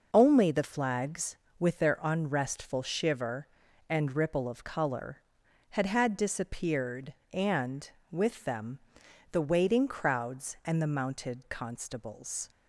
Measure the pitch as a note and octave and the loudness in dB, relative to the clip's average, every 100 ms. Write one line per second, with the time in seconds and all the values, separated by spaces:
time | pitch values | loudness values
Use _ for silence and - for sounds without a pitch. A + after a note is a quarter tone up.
0 | _ G3+ C4+ C#4 F#3 D3 C#3+ - C3+ B2 | _ 8 10 8 6 2 -2 -2 -2 0
1 | C#3 E3 - - _ _ F3 - D#3 - | -4 -6 -10 -10 _ _ 0 4 2 2
2 | D#3 D#3+ D3+ C#3+ C3+ - - C3 B2+ - | 0 0 0 0 0 -6 -4 -4 -4 -2
3 | E3 C3 A#2+ B2+ - _ _ _ _ D#3 | 0 0 -2 -4 -10 _ _ _ _ 0
4 | D3 C3+ D#3 C#3+ B2 A#2 - - D3+ B2+ | 0 0 0 0 -4 -8 -8 -2 -2 -2
5 | - C3+ _ _ _ _ _ - G3 A#3 | -8 -14 _ _ _ _ _ -2 0 2
6 | A#3+ G3 G#3 - F3+ - F3 D3 B2 B2 | 0 0 -2 -2 -6 -4 -2 0 -2 -6
7 | C3+ - _ F#3+ G3+ E3+ B2+ C#3 - _ | -12 -18 _ -2 0 0 -2 -6 -12 _
8 | _ D#3+ A3 - - A2+ A2 C3+ _ - | _ -2 -2 -2 -6 -6 -8 -12 _ -20
9 | - - - F3 D3 F3 F#3 A#3 C4+ - | -20 -20 -4 -2 2 2 4 4 2 0
10 | D3+ B2+ A#2+ C3 - - - E3 D#3 D3 | 0 0 -4 -8 -12 -10 -2 0 0 0
11 | C3 C3 C3+ B2 _ - A#2 A#2+ - A#2+ | -2 -4 -8 -10 _ -8 -8 -8 -10 -10
12 | A2 G#2 A#2 - - _ | -10 -14 -10 -10 -10 _